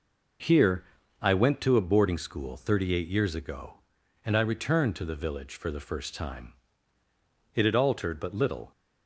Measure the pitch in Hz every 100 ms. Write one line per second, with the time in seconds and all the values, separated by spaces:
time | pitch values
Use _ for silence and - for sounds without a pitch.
0 | _ _ _ _ - 165 101 92 - _
1 | _ _ 104 95 127 147 131 120 90 104
2 | 98 85 - - 67 64 - 101 92 87
3 | 85 101 101 80 78 67 - - _ _
4 | _ _ 113 107 110 110 - 165 131 87
5 | 85 76 80 71 67 - 85 73 - 76
6 | - - 71 67 62 _ _ _ _ _
7 | _ _ _ _ _ - 107 110 139 120
8 | 87 78 90 101 131 65 53 _ _ _